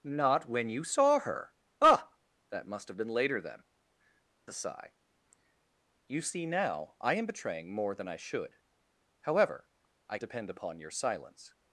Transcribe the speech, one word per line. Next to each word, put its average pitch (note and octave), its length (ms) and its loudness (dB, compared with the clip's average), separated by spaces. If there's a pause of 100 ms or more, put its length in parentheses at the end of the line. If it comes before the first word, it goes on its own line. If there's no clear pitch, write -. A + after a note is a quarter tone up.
Not C#3+ 460 2
when A#2 200 0
you A#2+ 140 -4
saw C#4 380 6
her? - 340 -6 (280)
Ah! - 320 8 (360)
that G2 160 -6
must G2+ 220 -10
have F#2+ 80 -12
been A2 120 -4
later A#2+ 320 0
then," E2 240 -12 (840)
a - 40 -14
sigh, - 400 -10 (1120)
"you D3 140 -2
see E3+ 240 -6
now D3+ 540 -2
I B2 160 2
am A3+ 100 -2
betraying F2 460 -6
more G#2 240 -2
than F#2+ 120 -8
I E2+ 80 -6
should. - 400 -8 (680)
However, - 460 0 (400)
I G#2+ 100 -6
depend A2 320 -8
upon F2 300 -10
your D#2 120 -12
silence. F2+ 640 -6 (180)